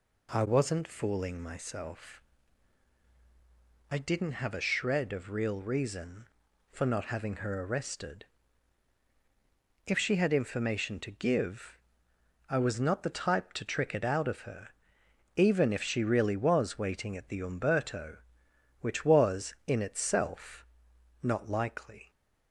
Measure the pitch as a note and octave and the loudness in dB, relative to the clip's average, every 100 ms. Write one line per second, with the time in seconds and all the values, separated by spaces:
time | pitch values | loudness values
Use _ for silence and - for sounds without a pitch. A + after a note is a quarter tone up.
0 | _ _ - A2+ G#2+ B2 C#3 D#3+ D#3+ - | _ _ -2 0 4 4 4 -2 -4 -4
1 | G#2+ G2+ F#2 F2 E2+ E2+ - G2+ E2 E2+ | -2 0 -2 -4 -8 -10 -10 -8 -8 -10
2 | - - _ _ _ _ _ _ _ _ | -18 -20 _ _ _ _ _ _ _ _
3 | _ _ - _ _ _ _ _ _ C#3+ | _ _ -20 _ _ _ _ _ _ -6
4 | C#3 E3+ F3 B2 B2+ F#2 - - B2 C#3+ | -2 -2 -2 -4 -4 -4 -2 -2 0 0
5 | A2+ F#2+ F#2+ G#2+ A2 G2 G2 C3+ B2+ F#2+ | 0 -6 -4 -2 0 -2 -2 -2 -2 -6
6 | E2+ F#2+ A#2+ _ _ _ _ - C3 A2 | -10 -14 -20 _ _ _ _ -2 2 2
7 | - A2 G#2+ F#2+ G#2 G2 F#2 C3 - - | 0 -4 -4 -4 -4 -4 -2 -4 -4 -10
8 | - G2 - _ _ _ _ _ _ _ | -10 -12 -20 _ _ _ _ _ _ _
9 | _ _ _ _ _ _ _ _ - F#3 | _ _ _ _ _ _ _ _ -2 0
10 | - F#3+ F3 D3 B2 B2 A#2 G#2 - G2 | 2 2 4 4 2 -2 0 0 -4 -6
11 | - G2+ B2 B2 F#2 G#2+ - - _ _ | -10 -4 2 2 0 -6 -16 -20 _ _
12 | _ _ _ _ - C3+ B2 A2 C#3 G3 | _ _ _ _ -4 2 2 2 0 0
13 | E3 - - F#3 - - - - C3+ G#2+ | -2 -2 0 0 -2 -10 -4 -2 -2 -2
14 | A2+ D3+ C#3 - - F#2 G#2 _ _ _ | 0 0 0 -4 -10 -14 -16 _ _ _
15 | _ _ _ - G3+ F#3+ C3 G#2 - B2 | _ _ _ 4 4 6 4 4 0 0
16 | A2 A#2+ G#2 G2+ C3+ E3+ G#2 - G2+ F#2 | 4 4 4 2 4 4 2 -2 -4 -2
17 | G#2+ F#2 - G2 F#2 F2+ B2+ D#3+ - F#2 | -6 -8 -6 -6 -4 -2 2 2 0 -10
18 | D#2 - - _ _ _ _ _ A#2+ - | -10 -16 -20 _ _ _ _ _ -4 0
19 | D3 D#3 G#2+ F#2+ - - - B2 G2+ - | 6 8 8 2 -6 -10 -2 0 0 -4
20 | - G3+ - F2+ - - - _ _ _ | 0 2 0 -4 -16 -18 -20 _ _ _
21 | _ _ B2 A2 A2 G#2 A#2 - - - | _ _ -2 -2 0 -2 -2 -4 -16 -20
22 | - _ _ _ _ | -20 _ _ _ _